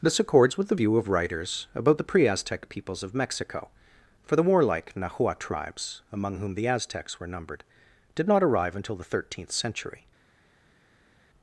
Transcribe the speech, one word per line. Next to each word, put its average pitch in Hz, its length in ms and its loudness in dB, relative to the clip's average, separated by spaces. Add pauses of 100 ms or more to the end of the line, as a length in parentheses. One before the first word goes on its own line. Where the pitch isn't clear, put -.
This 160 160 2
accords 131 380 6
with 196 120 -2
the 214 60 4
view 110 240 4
of 101 120 2
writers 87 680 -2
about 139 240 4
the - 60 -4
pre 156 240 4
Aztec 95 400 -4
peoples 92 340 -10
of 98 140 -8
Mexico, - 540 -6 (540)
for - 120 0
the 160 80 4
warlike 151 520 2
Nahua 95 440 -2
tribes - 640 -10 (100)
(among 98 240 -6
whom 98 180 -6
the 107 140 -4
Aztecs - 500 -6
were 87 100 -12
numbered) 82 360 -12 (500)
did 165 140 -2
not 202 160 6
arrive 90 320 2
until 98 200 -6
the 87 120 -12
thirteenth - 460 -6
century. - 520 -8 (1400)